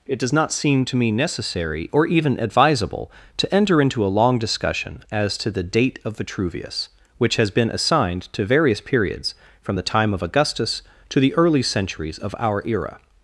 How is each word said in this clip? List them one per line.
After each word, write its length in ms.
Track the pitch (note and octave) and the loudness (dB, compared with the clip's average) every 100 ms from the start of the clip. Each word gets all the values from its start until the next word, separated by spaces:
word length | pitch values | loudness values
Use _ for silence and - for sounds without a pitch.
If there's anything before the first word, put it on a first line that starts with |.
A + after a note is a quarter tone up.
| - | -6
It 120 | C3 | -4
does 140 | B2+ | 0
not 180 | D3+ D#3 | 0 0
seem 340 | - D3+ C3+ | 0 2 2
to 100 | B2+ | 2
me 160 | B2+ A#2 | 0 2
necessary 760 | G#2+ D3 - - F#2 E2 D#2+ E2+ | 0 -2 -4 -6 -4 -4 -6 -2
or 160 | D3 E3 | 0 2
even 320 | E3 D#3 A#2+ | 2 2 0
advisable 720 | A2+ B2 D3 C#3 F#2 - - - - - | 0 4 4 4 -2 -6 -10 -16 -14 -6
to 160 | - | 0
enter 280 | F#3+ G3+ D#3+ | 2 4 4
into 220 | C#3 A#2+ | 2 0
a 40 | G2+ | 0
long 320 | G2+ A#2+ B2 | 2 2 2
discussion 640 | A2+ - E2 - - - - | -2 -2 -2 -4 -8 -14 -8
as 260 | G#2+ G#2 - | -4 -2 -2
to 120 | A#2 | -4
the 120 | G2 | -4
date 360 | F2+ A2+ B2+ - | 0 0 0 -2
of 140 | A2+ G#2 | -10 -8
Vitruvius, 720 | - - F2+ C#2 - - - _ _ _ | -8 -4 -4 -4 -10 -10 -10 _ _ _
which 180 | A#2 | 2
has 160 | - G#2+ | 4 2
been 180 | A#2+ A2+ | 2 0
assigned 540 | F#2+ - D#3+ F#2+ F2+ - | 0 0 2 2 -2 -6
to 120 | - | -6
various 360 | G2+ C#3 D3+ G2+ | 2 4 4 0
periods 540 | - B2+ F#2 G#1 - - - _ | 0 0 0 -4 -8 -10 -20 _
from 160 | - G2 | -4 -4
the 60 | |
time 320 | - A2 A2 | 0 0 2
of 80 | G2 | 0
Augustus 600 | F2 C#3 D3+ - A2+ - - _ _ | 0 0 0 -2 -4 -6 -12 _ _
to 100 | D3 | 2
the 140 | C3+ | 2
early 280 | D3+ E3+ D3 | 4 4 4
centuries 560 | A#2 A2 G2 - D#2+ - | 0 -2 -2 -4 -8 -6
of 160 | - - | -10 -4
our 280 | A2+ G2+ - | -2 -2 0
era. 340 | G#2+ - - _ _ | -2 -4 -10 _ _